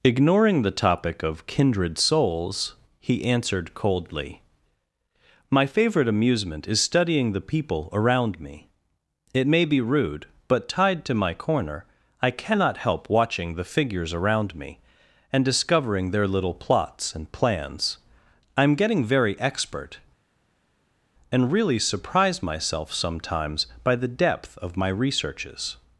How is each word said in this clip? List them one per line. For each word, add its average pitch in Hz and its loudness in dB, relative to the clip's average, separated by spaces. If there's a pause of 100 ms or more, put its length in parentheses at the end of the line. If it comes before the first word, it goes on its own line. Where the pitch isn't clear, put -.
Ignoring 160 4
the 98 2
topic 85 0
of 80 -4
"kindred 101 0
souls," 98 0 (260)
he - -2
answered 110 -2
coldly, 82 -4 (1080)
"My 135 4
favorite 214 2
amusement 107 0
is 107 0
studying 160 0
the 95 -4
people 143 -2
around 113 0
me. 73 -16 (680)
It 131 2
may 160 4
be 147 2
rude, 110 0 (220)
but 120 -6
tied 185 0
to 139 -2
my 98 0
corner, 78 -4 (360)
I 127 2
cannot 190 0
help 90 -2
watching 101 0
the 87 -4
figures 92 -2
around 101 0
me, 71 -12 (540)
and 135 4
discovering 123 2
their 104 2
little 92 0
plots - -2
and 80 -10
plans. 78 -2 (580)
I'm 143 6
getting 202 2
very 113 0
expert, - -6 (1400)
and 127 4
really 180 2
surprise 180 0
myself 80 -4
sometimes 80 -4 (180)
by 127 2
the 127 -2
depth 139 -2
of 90 -8
my 95 2
researches." 95 -4 (220)